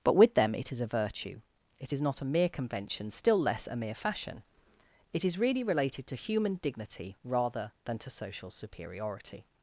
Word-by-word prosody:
But - - +5
with 225 +5 +11
them 110 0 +5
it 125 - -3
is 125 -2 -4
a 120 - -1
virtue; 110 -2 -3 0.4
it 135 +2 -3
is 140 -1 -1
not 140 -2 0
a - - -4
mere 170 +6 +4
convention, 105 -6 -5
still 220 - +5
less 110 - +1
a - - -6
mere 110 -2 -4
fashion. 210 - -4 0.7
It - - +1
is 185 0 +2
really 255 +2 +3
related 140 - 0
to - - -2
human 215 - 0
dignity 110 - -3
rather 120 -3 -1
than 115 -2 -4
to 130 - -8
social 100 -5 -6
superiority. 95 +1 -7
125 Hz, 185 wpm, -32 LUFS, 110-170 Hz, 0.7 s, with